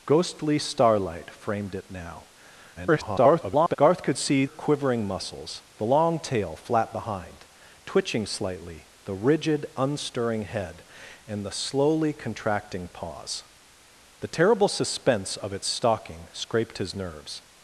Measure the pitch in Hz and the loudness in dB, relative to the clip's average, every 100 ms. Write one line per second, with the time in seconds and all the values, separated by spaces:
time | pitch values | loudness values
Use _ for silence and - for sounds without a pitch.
0 | - 147 175 - 151 147 - - 120 107 | 4 4 4 -2 0 0 -2 4 6 6
1 | 92 85 - - - 104 101 95 - 92 | 0 -6 -14 -10 -6 -4 -4 -8 -10 -12
2 | 87 80 - - - - - - 123 156 | -12 -14 -20 -20 -20 -20 -20 -6 0 0
3 | - 98 131 160 98 135 170 - 147 180 | 0 6 6 6 2 2 2 6 6 6
4 | - 135 - 139 135 - - 143 139 117 | 0 -2 2 2 2 -2 0 2 2 0
5 | 101 92 - 69 78 - - - 107 143 | 0 -4 -6 -10 -12 -14 -16 -4 2 4
6 | 165 160 - 120 90 78 - 117 110 107 | 4 0 -2 -2 -2 -8 0 0 2 -4
7 | 110 98 87 - - - - - - 190 | -6 -6 -8 -18 -20 -20 -20 -20 -2 0
8 | 185 123 101 - 98 90 85 80 - - | 0 -4 -4 -6 -6 -6 -12 -16 -18 -16
9 | - 95 117 156 151 151 - - 135 143 | -10 0 2 2 2 -2 -2 -2 -2 -2
10 | - 127 117 110 98 110 87 - - - | -6 -4 -2 -2 -4 -6 -6 -12 -20 -20
11 | - - - 104 98 - - 135 143 160 | -20 -20 -10 -8 -6 -6 -4 2 2 2
12 | 156 147 120 104 110 104 - 92 90 - | 0 -2 -8 -4 -2 -2 -4 -10 -10 -10
13 | 87 67 - - - - - _ - - | -10 -10 -10 -12 -12 -20 -20 _ -20 -20
14 | - _ 107 - 180 220 196 - 135 - | -20 _ -8 4 4 6 2 2 -2 2
15 | - 113 92 - 104 98 - - 120 107 | 2 2 -2 -8 -8 -6 -6 0 2 2
16 | - 82 82 - - 113 113 - 95 101 | -4 -16 -16 -14 -2 -2 -2 -4 -6 -4
17 | 92 78 - - - - | -8 -10 -14 -16 -18 -20